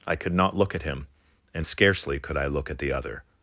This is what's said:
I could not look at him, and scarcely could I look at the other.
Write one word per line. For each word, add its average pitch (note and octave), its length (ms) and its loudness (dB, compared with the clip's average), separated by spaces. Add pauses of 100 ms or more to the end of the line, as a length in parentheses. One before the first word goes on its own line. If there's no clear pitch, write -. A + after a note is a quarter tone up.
I E2+ 100 0
could F2 180 -4
not F#2 220 2
look G2 200 2
at C#2 80 -4
him, C#2 240 -6 (460)
and D#2+ 140 -2
scarcely F#2 540 4
could D2 180 -6
I C#2+ 100 0
look C#2 220 -2
at C#2 100 -8
the C2+ 140 -2
other. C2 300 -6 (200)